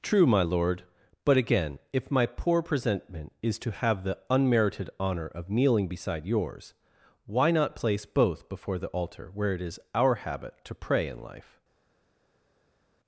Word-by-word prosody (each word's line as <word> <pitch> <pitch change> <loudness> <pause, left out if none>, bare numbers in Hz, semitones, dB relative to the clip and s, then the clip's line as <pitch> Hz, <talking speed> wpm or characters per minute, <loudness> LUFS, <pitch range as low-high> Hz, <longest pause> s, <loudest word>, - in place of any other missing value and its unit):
"'True, 200 -4 +5
my 105 - +5
lord 90 +1 0 0.4
but, 140 -2 +6
again, 100 - +2 0.2
if 130 -2 -1
my 130 -4 +4
poor 170 +6 0
presentment 100 - -3
is 115 -1 -1
to 120 - -4
have 110 -3 0
the 95 0 -2
unmerited 120 -7 +3
honor 95 -4 -2
of 85 +3 -11
kneeling 115 -3 +3
beside 85 -3 -6
yours, 105 -6 -3 0.5
why 130 +10 +3
not 155 -3 +2
place 105 -2 -1
both - - +1
before 95 -2 -5
the - - -5
altar, 90 -1 -6
where 105 0 -1
it 90 - -5
is 90 -1 -7
our 125 +1 +4
habit 75 -10 -8
to - - -11
pray - - 0
in - - -10
life? - - -17
105 Hz, 160 wpm, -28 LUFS, 90-125 Hz, 0.5 s, but